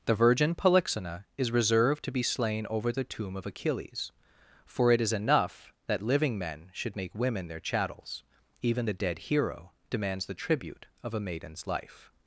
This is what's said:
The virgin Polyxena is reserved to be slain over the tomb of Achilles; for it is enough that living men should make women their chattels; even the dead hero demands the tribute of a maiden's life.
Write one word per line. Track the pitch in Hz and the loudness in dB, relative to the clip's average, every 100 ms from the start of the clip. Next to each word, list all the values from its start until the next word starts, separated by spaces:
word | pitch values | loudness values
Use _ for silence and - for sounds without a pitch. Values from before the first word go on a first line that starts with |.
The | - | 0
virgin | 104 117 123 151 | 6 6 6 2
Polyxena | 170 190 180 - 107 90 87 - - | 4 6 6 4 -6 -6 -10 -12 -4
is | 123 | 0
reserved | 120 107 113 123 147 | 2 4 4 4 0
to | - | -2
be | 127 | -2
slain | 120 - 113 107 107 | -2 0 -2 -2 -2
over | 110 120 | -2 0
the | 120 | -2
tomb | 127 - 98 95 | -6 -6 -6 -6
of | |
Achilles; | 98 - 160 120 - - - _ _ _ _ - | -8 -4 -2 -2 -6 -10 -12 _ _ _ _ -20
for | _ - 120 | _ 2 4
it | 117 | 4
is | 110 | 2
enough | 104 113 143 92 - - _ | 0 4 4 2 -6 -20 _
that | - 104 | -4 -2
living | 110 139 143 107 | 0 0 0 -2
men | 85 76 92 | -6 -8 -12
should | - 117 | -8 -6
make | 101 92 | -6 -6
women | 104 127 104 87 | -2 -2 -2 -6
their | 82 | -8
chattels; | - 113 98 - - - _ _ _ _ | -2 0 -2 -6 -12 -14 _ _ _ _
even | 120 117 | 0 0
the | 113 | 0
dead | 95 92 85 | 0 -2 -2
hero | - 147 107 - 87 _ _ | 0 0 0 -4 -14 _ _
demands | 110 98 95 - | -4 -2 -4 -6
the | 95 | -8
tribute | - 151 87 - - _ | -2 -2 -2 -12 -18 _
of | 120 107 | -6 -4
a | |
maiden's | 98 82 82 82 - | -4 -6 -8 -10 -4
life. | 85 - - - _ | -4 -6 -20 -20 _